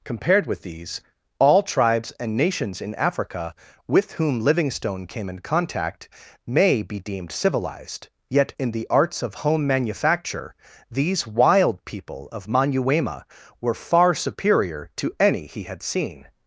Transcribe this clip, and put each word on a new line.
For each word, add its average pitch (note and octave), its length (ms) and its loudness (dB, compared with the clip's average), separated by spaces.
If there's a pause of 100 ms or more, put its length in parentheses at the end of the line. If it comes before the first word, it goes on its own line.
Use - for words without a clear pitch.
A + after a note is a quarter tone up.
Compared D#3+ 440 0
with G#2 160 -4
these, E2 400 -12 (380)
all D#3 220 6
tribes A2+ 500 2
and A2 260 -4
nations B2+ 420 -2
in G#2 160 -6
Africa G2 580 -4 (320)
with F3 280 2
whom D3 260 0
Livingstone A#2 680 0
came G2 220 -8
in F#2+ 120 -8
contact G2+ 680 -4 (380)
may C#3 360 2
be G2+ 180 -6
deemed F#2 340 -6
civilized, F#2 760 -4 (220)
yet, C3+ 280 2
in B2 140 -2
the A2 180 -6
arts D3 320 2
of A2 120 -6
home D3+ 340 0
manufacture, C3+ 880 -2 (340)
these D3 380 -2
wild B2+ 560 4
people C#2+ 480 -10
of G2 160 -10
Manyuema C3 760 0 (360)
were A#2+ 140 0
far F3 400 4
superior A2 800 -2
to - 240 -6
any A2+ 300 2
he G2+ 160 -10
had F#2 180 -10
seen. G2 460 -6 (180)